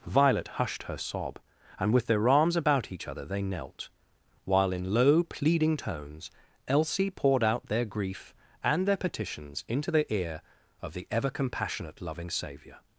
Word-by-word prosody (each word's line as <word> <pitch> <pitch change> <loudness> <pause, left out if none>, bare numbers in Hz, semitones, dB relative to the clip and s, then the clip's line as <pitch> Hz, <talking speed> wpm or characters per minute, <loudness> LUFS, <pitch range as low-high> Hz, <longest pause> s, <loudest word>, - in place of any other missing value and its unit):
Violet 140 0 +4
hushed - - -3
her - - -7
sob, - - -5 0.4
and 105 +2 +2
with 125 -1 +4
their 115 +1 +3
arms 155 +6 +6
about 150 - +2
each 90 - -8
other - - -7
they 100 +6 -3
knelt, 90 -9 -6 0.6
while 95 0 +3
in 90 +2 -3
low, 145 +8 +6
pleading 160 0 +2
tones 75 - -8 0.4
Elsie 155 +8 +2
poured 135 -8 +2
out 110 +3 +1
their 115 +3 0
grief 100 -2 -6 0.3
and 180 +6 +2
their 200 -1 +4
petitions 75 - -5
into 145 +8 -2
the 155 -6 +2
ear 85 -6 -2 0.4
of - - -8
the 90 - -8
ever 115 +5 +1
compassionate, 125 - -4
loving 85 +1 -7
Saviour. - - -6
115 Hz, 160 wpm, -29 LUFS, 95-150 Hz, 0.6 s, arms